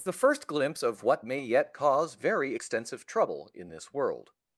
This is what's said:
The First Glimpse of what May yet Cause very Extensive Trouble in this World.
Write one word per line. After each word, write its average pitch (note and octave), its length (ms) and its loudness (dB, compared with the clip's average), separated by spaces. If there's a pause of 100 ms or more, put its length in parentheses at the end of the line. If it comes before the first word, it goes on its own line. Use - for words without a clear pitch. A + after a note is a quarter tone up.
The F#3 100 -6
First C#4+ 340 2
Glimpse C#3+ 340 0
of A2+ 220 -2
what B2 200 4
May B2+ 180 -4
yet C3 320 2
Cause C#3+ 420 2
very D#3 400 0
Extensive A#2 520 -6
Trouble G2 480 -2
in F2 160 -14
this D#2+ 240 -16
World. G2+ 380 -4 (260)